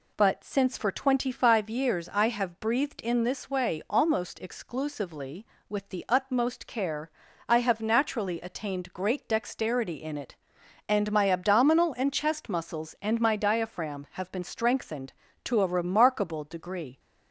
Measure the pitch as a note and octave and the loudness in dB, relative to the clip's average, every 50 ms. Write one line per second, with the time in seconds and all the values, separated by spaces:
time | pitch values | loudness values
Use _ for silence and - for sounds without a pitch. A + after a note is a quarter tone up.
0 | _ _ _ - G#3+ G3 - _ - - - C#4 B3+ B3+ - - - G3+ - - | _ _ _ 2 2 2 2 _ -10 -2 0 2 2 2 0 0 -2 -2 -2 0
1 | - C#4+ C#4 C4 - C4+ A#3+ - - A#3 A3+ A3 G#3 G#3 A3 B3 C4+ B3+ G3+ F3 | 2 2 2 2 0 -4 -2 2 4 4 4 4 2 -2 -4 -2 0 0 0 0
2 | E3 - - G3+ G#3+ A#3 A3 G#3 G3+ F3+ E3+ _ - A3 A#3 B3+ C#4+ C#4+ - - | -4 -4 0 0 0 0 0 -2 -4 -4 -4 _ -2 -2 0 0 -2 -2 -6 -8
3 | - A#3 A#3+ A#3+ A3+ A#3+ C4+ - - - C4+ C4+ B3+ G#3+ E3 D#3 - _ - A3+ | -2 0 0 2 2 0 -2 -4 -6 -4 -2 -2 0 0 -2 -4 -4 _ 2 2
4 | D4+ E4+ C#4+ F#3 F3+ - - - - F#3 - - - _ - B3+ C#4+ D4 - - | 4 4 2 0 0 -4 -8 -12 -12 -12 -12 -16 -14 _ -6 -4 -4 -4 -4 -4
5 | G3 F3 E3 D3 C#3 C3 D3+ F#3+ A3+ _ _ _ _ _ G#3 G3+ - _ - F3+ | -6 -6 -4 -8 -8 -8 -8 -12 -14 _ _ _ _ _ -8 -8 -6 _ -8 -8
6 | - - A#3 C4+ - _ B3+ B3 A#3+ B3 - - - - - A#3 G3 E3 D#3 D3+ | -2 0 0 0 0 _ -2 0 0 -2 -4 -8 -16 -10 -6 -4 -2 -2 -2 -4
7 | D#3 - _ _ - _ - _ - - A#3 A#3+ A#3 B3 A3+ - A3 A3 A3 C4 | -6 -10 _ _ -20 _ -20 _ 0 2 2 2 4 2 0 2 2 2 2 2
8 | D4 - - A#3 G3+ F#3 F3 E3+ - F3+ _ - - G3+ F#3+ F3+ F3 F3 _ - | 2 0 -2 -4 -2 -2 -4 -4 -6 -10 _ -8 -6 -4 -4 -4 -4 -8 _ -2
9 | F#3 G#3 C#4 C#4+ _ _ A3+ A3 - - - - A3 A3 A#3+ B3+ A3+ F3+ E3 - | 0 0 0 -2 _ _ -2 -2 -2 -6 -6 -4 -2 0 0 0 -2 -2 -6 -6
10 | - D#3 D3 D3 C3+ - - _ _ _ _ _ - - - - _ - G#3 G#3 | -6 -6 -6 -6 -8 -10 -14 _ _ _ _ _ -20 -20 -20 -20 _ 0 2 2
11 | G#3 G#3 G#3 G#3 G3+ G3 F#3 F3+ F3 G#3 G3+ A3+ C4+ D4 D#4+ E4 F4 E4+ B3 A#3+ | 2 2 2 2 4 4 2 2 4 4 6 6 6 6 6 6 4 2 0 0
12 | C4+ C#4 - - - D4+ D#4 - - - G3 E3+ E3 - - D#3 D#3+ - - _ | -2 0 0 0 -2 -2 -2 -2 -4 -4 -4 -4 -4 -4 -6 -6 -6 -8 -12 _
13 | - G#3 A3+ A3+ A#3 A3+ A3 G3+ G3+ G3+ A3 A3+ A3+ - - - E3 D3+ D3 C#3 | -2 -2 0 2 2 0 0 2 0 0 0 0 -2 -4 -4 -6 -6 -4 -6 -8
14 | C#3+ _ - - F#3 _ - F#3 F3 - - - A3+ A#3+ C4 B3+ - - D#3+ C#3 | -10 _ -8 -8 -8 _ -6 -8 -8 -8 -8 -2 0 0 0 0 -2 -6 -8 -8
15 | C3+ - _ _ _ _ _ _ _ - B3 G#3+ G3 F3 F3+ F3+ F3 F3 F#3+ G#3 | -8 -10 _ _ _ _ _ _ _ 0 2 2 2 2 2 0 0 2 4 6
16 | A#3+ C4 B3+ - G3+ D#3 E3 D3+ D3 _ - E3 - F3 F#3+ F3+ D#3+ B2+ B2+ _ | 6 6 6 2 -4 -4 -4 -8 -8 _ -12 -12 -10 -8 -8 -6 -8 -8 -12 _
17 | _ _ _ _ _ _ | _ _ _ _ _ _